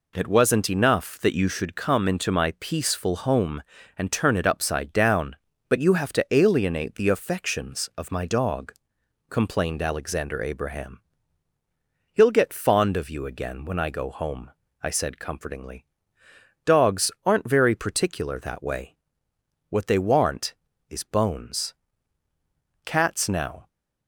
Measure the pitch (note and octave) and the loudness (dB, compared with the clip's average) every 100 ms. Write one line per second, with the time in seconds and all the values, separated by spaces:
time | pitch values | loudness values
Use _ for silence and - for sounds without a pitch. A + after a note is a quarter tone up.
0 | _ F2+ - G#2+ B2 A2 G2 F#2+ B2+ G#2 | _ -6 4 4 6 4 2 2 4 2
1 | - - A2 F2+ F#2+ - F2+ - - C3 | -2 -2 0 2 0 0 -6 -6 0 2
2 | F#2+ F#2 - F#2 E2 - - D#3+ - - | 2 0 0 0 0 -2 -6 -4 -2 -2
3 | F#2+ F2 C3 C3 E2+ D2 - - - - | -2 -2 0 2 0 -4 -12 -20 -20 -8
4 | F#2 - D3+ G2+ F2+ - - D2 C#2 G#2 | -6 0 2 2 0 0 -2 -4 -2 2
5 | A2+ G2 D2 C2+ _ _ _ B2+ D#3+ F3+ | 4 2 -2 -12 _ _ _ 2 2 2
6 | C#3+ - - C3 G3+ D#3+ F#2+ E2 D2+ - | 0 -2 2 4 4 4 0 -2 -6 -2
7 | G2 F#2+ - F3+ - - C2 C2 - - | 0 0 -2 -6 -4 -6 -8 -10 -8 -8
8 | F2 F2+ F2 A2+ B2 C#2 C#2 _ _ _ | -6 -6 0 0 0 -4 -8 _ _ _
9 | _ _ _ - G#2+ - E2 D#2 D#2+ D#2 | _ _ _ -2 0 0 -2 -2 -4 -4
10 | C#2+ E2+ D2 B1+ C2+ C#2+ C#2+ D2 C2 C2 | -4 -6 -4 -6 -6 -6 -8 -8 -10 -16
11 | _ _ _ _ _ _ _ _ _ _ | _ _ _ _ _ _ _ _ _ _
12 | _ - A3+ A3 - - - G#2 G#2 F#2 | _ 4 6 6 2 0 4 4 4 0
13 | D#2 D#2 C2+ B1+ B1+ C2 D2+ F2+ D#2 C#2+ | -4 -8 -8 -8 -8 -8 -6 -4 -4 -4
14 | C2 - D#2 C2+ A#1+ _ _ _ D#2 - | -8 -6 -6 -6 -12 _ _ _ -6 -4
15 | D2+ C#2 - D2+ C#2+ C2+ C2 B1+ _ _ | -6 -8 -10 -10 -10 -12 -12 -16 _ _
16 | _ _ _ - _ _ - D#3+ A#2+ G2 | _ _ _ -20 _ _ 4 6 6 2
17 | - - - G#2+ A#2 C#3 B2 A2 G#2 - | -4 -2 0 0 2 4 4 2 -2 -2
18 | F#3 - D2 C2 - - C#2+ C2 B1+ _ | -2 -2 -6 -6 -8 -8 -6 -6 -8 _
19 | _ _ _ _ _ _ _ G#2 - G2 | _ _ _ _ _ _ _ -4 2 0
20 | F#2+ C#3+ G2 C#2 - _ _ _ _ - | 4 4 2 -2 -10 _ _ _ _ -12
21 | - G#2+ G#2+ C#2 A#1+ - - _ _ _ | -2 0 0 -2 -8 -8 -8 _ _ _
22 | _ _ _ _ _ _ _ _ - D#3 | _ _ _ _ _ _ _ _ -4 -2
23 | E3 - - F2+ C2+ E2+ _ _ _ _ | 0 -2 -2 -2 -4 -8 _ _ _ _